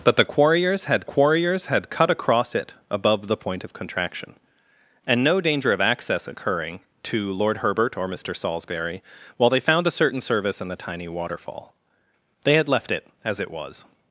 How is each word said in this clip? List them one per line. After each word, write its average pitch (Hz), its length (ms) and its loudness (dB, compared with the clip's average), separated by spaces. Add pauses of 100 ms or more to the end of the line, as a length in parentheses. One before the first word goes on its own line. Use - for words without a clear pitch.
But 120 120 6
the 113 100 6
quarriers 175 600 2
had 117 220 0
quarriers 170 640 2
had 104 220 -2
cut 160 220 2
across 123 440 2
it - 200 -4 (160)
above 104 360 0
the 104 100 0
point 92 260 -6
of - 100 -14
contraction; - 640 -8 (720)
and 123 160 2
no 170 160 4
danger 147 320 0
of 95 80 2
access 101 480 0
occurring 82 540 -6 (220)
to 101 280 -2
lord 104 280 0
Herbert 110 380 0
or 92 120 -4
Mister 92 260 -8
Salisbury, 85 680 -6 (360)
while 120 120 6
they 127 120 2
found 165 260 2
a 165 100 0
certain 135 220 2
service 104 420 0
in 95 60 -6
the 90 80 -6
tiny 87 320 -10
waterfall, 85 680 -8 (720)
they 147 100 6
had 156 120 4
left 135 220 0
it 90 160 -4 (180)
as 104 160 -4
it 90 120 -4
was. 76 340 -12 (240)